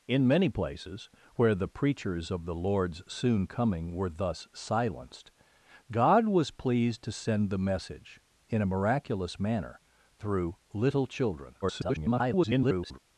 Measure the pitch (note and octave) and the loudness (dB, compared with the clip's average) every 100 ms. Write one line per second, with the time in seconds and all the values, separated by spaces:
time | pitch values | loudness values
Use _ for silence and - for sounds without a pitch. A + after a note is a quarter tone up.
0 | - C3 B2+ D#3 F3 G#2+ D#2+ E2+ F#2 F#2 | 0 4 6 6 4 0 -4 -4 -12 -14
1 | - _ - - A#2 G2 F#2 - C#3+ C#3 | -14 _ -12 2 4 4 -2 0 0 0
2 | G#2 F2 E2 E2+ E2+ E2+ F#2 G2+ F2+ D#2+ | -4 -4 -4 -6 -4 -4 0 2 0 -4
3 | - - B2+ A2 F#2 - A#2 E2+ E2+ F2 | -14 -2 0 2 0 0 0 0 -4 -4
4 | F#2+ D#2+ F#2 E2 - - - A2 A#2+ C2+ | -4 -2 -4 -4 -12 -16 -4 -2 -2 -6
5 | B1+ - - _ _ _ _ - _ A2+ | -14 -20 -20 _ _ _ _ -20 _ 2
6 | C3 G#3 A3 F#3 C#3+ - C3 B2 A#2 A2+ | 6 6 4 2 0 -2 0 2 2 0
7 | - - - G#2+ G2+ G2 F#2+ F#2+ - C#2 | -8 -6 0 2 2 0 0 -2 -4 -16
8 | - - _ _ _ A2+ G2 F#2+ G2+ C#3 | -16 -20 _ _ _ 0 2 2 2 0
9 | - G#2 F2 - G2+ A2+ B1+ - _ _ | -2 -4 -4 -4 -2 -2 -4 -12 _ _
10 | _ _ G#2 F#2+ F2 - _ G2+ B2+ C#3 | _ _ -2 -2 -2 -6 _ -2 0 0
11 | C3 - A#2+ D#2 B1+ - F#2 - F2+ D#2 | -2 -2 -2 -2 -12 -4 -4 -2 -2 -2
12 | D#2 B2 B2+ F3+ G#2+ B2+ B2+ F#2 F2 - | 0 0 2 2 2 2 2 0 -4 -12
13 | _ | _